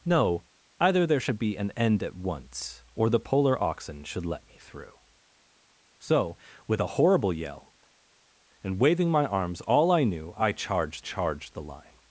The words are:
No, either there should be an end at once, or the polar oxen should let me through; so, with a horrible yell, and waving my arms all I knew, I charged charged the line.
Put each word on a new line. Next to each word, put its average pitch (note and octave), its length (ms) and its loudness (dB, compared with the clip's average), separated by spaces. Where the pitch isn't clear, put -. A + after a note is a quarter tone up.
No, A2+ 420 2
either F3+ 260 4
there D3+ 140 2
should B2 180 -2
be G#2 200 -2
an G2+ 200 -4
end A2 240 2
at F#2 140 -6
once, F2 680 -8
or A2+ 140 2
the A2+ 100 2
polar C3+ 420 0
oxen D#2 420 -4
should E2+ 220 -8
let E2 220 -6
me - 120 -20
through; - 380 -18
so, G#2+ 380 0
with G#2+ 140 0
a - 160 -2
horrible D3 340 4
yell, D#2 440 -8
and F#2+ 160 -4
waving E3 320 4
my D3 140 4
arms F#2 340 -2
all D#3 320 2
I D#3 140 4
knew, E2 320 -4
I G#2+ 160 2
charged E2 500 -4
charged D#2 520 -4
the E2 100 -12
line. D2 360 -16